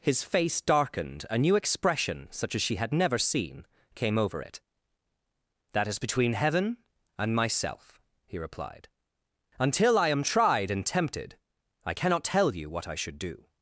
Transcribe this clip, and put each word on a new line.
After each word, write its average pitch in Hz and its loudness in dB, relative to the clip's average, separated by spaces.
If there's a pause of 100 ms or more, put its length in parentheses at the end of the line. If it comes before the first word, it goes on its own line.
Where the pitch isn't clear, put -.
His 139 0
face 170 0
darkened 87 0
a 113 0
new 156 4
expression 143 -2
such - -6
as 104 0
she - -2
had 113 0
never 135 2
seen - -4 (260)
came 107 0
over 95 0
it. - -14 (1120)
"That 104 0
is 104 -4
between 120 2
Heaven 165 0 (400)
and 110 0
myself," - -4 (260)
he - -10
replied. - -10 (680)
"Until 208 4
I 175 4
am 143 2
tried 139 2
and 98 -2
tempted - -4 (480)
I 85 -4
cannot 175 0
tell 185 2
you 76 -8
what 85 -6
I 80 -6
should 76 -8
do." 85 -8 (140)